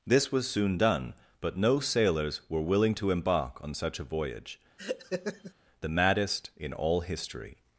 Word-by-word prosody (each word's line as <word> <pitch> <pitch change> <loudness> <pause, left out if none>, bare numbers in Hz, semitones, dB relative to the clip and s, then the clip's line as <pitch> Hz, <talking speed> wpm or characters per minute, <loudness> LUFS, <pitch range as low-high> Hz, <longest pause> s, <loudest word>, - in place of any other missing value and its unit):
This 135 +4 +5
was 130 -1 +1
soon 100 -6 +1
done, 85 - +2 0.3
but - - -4
no 115 +8 +4
sailors 110 - +2
were 80 0 -1
willing 100 +6 +3
to 100 -3 0
embark 85 -2 0
on 75 -1 -8
such - - -4
a - - -6
voyage, 80 -2 -6 1.2
the 80 - -4
maddest 100 +4 +3
in - - -7
all 85 +3 +1
history. 90 +2 -8
95 Hz, 155 wpm, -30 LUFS, 80-110 Hz, 1.2 s, This